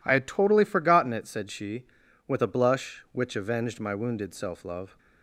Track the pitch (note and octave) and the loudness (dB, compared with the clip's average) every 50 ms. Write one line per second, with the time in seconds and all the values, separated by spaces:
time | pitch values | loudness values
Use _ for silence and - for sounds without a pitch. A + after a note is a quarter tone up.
0 | _ - C3+ C3+ B2+ - - - G3 G3+ G#3+ G#3+ G#3 G#3 - F#3 D3+ E3 E3+ F3 | _ 2 2 2 0 -2 0 2 4 4 6 4 4 2 0 0 4 6 6 6
1 | C3+ B2+ A#2 G#2+ - - - A2 G2+ G2 - - G#2 G2+ G#2+ B2 - _ _ _ | 4 2 -4 -6 -8 -8 -8 -8 -8 -8 -10 -10 -8 -8 -8 -10 -12 _ _ _
2 | _ _ _ _ _ - C#3 A#2+ B2 A2 - B2+ B2 B2 C3 B2+ - - - - | _ _ _ _ _ -4 0 0 0 0 4 4 4 4 4 2 -2 -12 -14 -18
3 | - _ _ B2+ B2+ - - A2 F#2+ G#2 A#2 A#2 A#2 A#2+ G#2+ - G#2+ G#2 G2+ G2+ | -20 _ _ -4 -4 -4 -4 -6 -4 -2 -2 -2 -2 -4 -6 -6 -4 -4 -4 -2
4 | A#2 B2 A#2 G#2 G#2 F2+ - - - F#2+ E2+ - - F2+ F2 F2+ F#2+ F#2+ - _ | -2 -4 -4 -4 -6 -8 -8 -8 -8 -8 -8 -8 -10 -10 -8 -8 -10 -12 -16 _
5 | _ _ _ _ | _ _ _ _